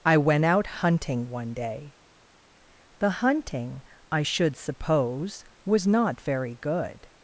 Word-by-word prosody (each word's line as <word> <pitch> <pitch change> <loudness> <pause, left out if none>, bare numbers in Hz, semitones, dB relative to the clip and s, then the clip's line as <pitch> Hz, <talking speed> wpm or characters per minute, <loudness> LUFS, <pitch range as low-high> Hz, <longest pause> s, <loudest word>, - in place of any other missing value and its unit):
I 160 -1 +7
went 150 +1 +5
out 190 +5 +2
hunting 140 -8 +1
one 120 -1 -7
day." 120 +4 -8 1.0
"The 205 -2 0
hunting 135 - -1 0.3
I 160 -1 +2
should 150 -1 +1
suppose 150 +4 -2 0.2
was 210 -1 +3
not 220 +2 +3
very 130 -4 -3
good." 150 +7 -5
150 Hz, 125 wpm, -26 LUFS, 130-180 Hz, 1.0 s, I